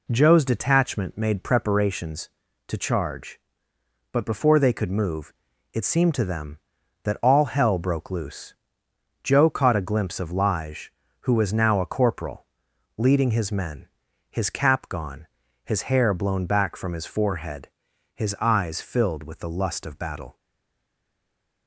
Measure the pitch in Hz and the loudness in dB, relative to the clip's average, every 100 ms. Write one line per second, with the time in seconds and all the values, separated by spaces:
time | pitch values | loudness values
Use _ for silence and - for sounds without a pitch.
0 | - 117 151 170 131 117 - 135 127 - | -2 2 6 6 4 -2 2 2 2 -2
1 | 92 - 110 101 - 123 107 104 104 - | -4 -2 -2 -2 0 0 2 2 2 -2
2 | 80 78 - _ _ _ - 104 - 117 | -8 -8 -12 _ _ _ -10 -8 -2 -2
3 | 85 69 - - _ _ _ _ _ _ | -2 -6 -14 -20 _ _ _ _ _ _
4 | _ 120 110 107 151 151 135 113 95 101 | _ -4 -4 0 4 4 4 2 -2 -2
5 | 98 78 76 _ _ _ _ 113 - 170 | -2 -4 -8 _ _ _ _ -6 -2 2
6 | 175 151 95 82 73 76 _ _ _ _ | 2 2 -2 -4 -6 -14 _ _ _ _
7 | - 104 123 139 135 139 120 92 92 82 | -4 2 4 4 2 2 2 2 0 -4
8 | - 90 71 - - _ _ _ _ _ | -4 -6 -6 -12 -18 _ _ _ _ _
9 | _ _ - 135 160 - 131 110 92 107 | _ _ 2 4 4 4 2 2 0 -2
10 | 95 - 82 90 101 85 78 78 - _ | -2 -4 -4 0 2 0 -4 -12 -16 _
11 | _ _ - 113 101 110 113 101 90 - | _ _ 0 0 2 2 2 2 -2 2
12 | 123 - 78 57 _ _ _ _ _ - | 0 0 -10 -10 _ _ _ _ _ -2
13 | 123 135 131 117 101 101 85 71 - _ | 2 4 2 0 0 -2 -4 -8 -16 _
14 | _ _ _ - 104 - 139 131 - 87 | _ _ _ -6 -4 0 0 0 -2 -6
15 | 76 71 80 _ _ _ - 104 - 131 | -6 -10 -16 _ _ _ -6 -4 0 2
16 | 117 90 98 95 92 101 98 - 92 85 | 2 0 0 -2 0 0 0 -4 -6 -6
17 | - - 104 87 80 71 67 _ _ _ | -6 -2 -2 -2 -6 -10 -14 _ _ _
18 | _ _ 107 101 117 110 85 80 - 127 | _ _ -6 -2 2 2 0 -6 -4 0
19 | 104 78 76 78 85 87 92 - 82 73 | 0 -2 -8 -8 -6 -2 -4 -4 -12 -10
20 | 82 73 64 _ _ _ _ _ _ _ | -10 -8 -12 _ _ _ _ _ _ _
21 | _ _ _ _ _ _ | _ _ _ _ _ _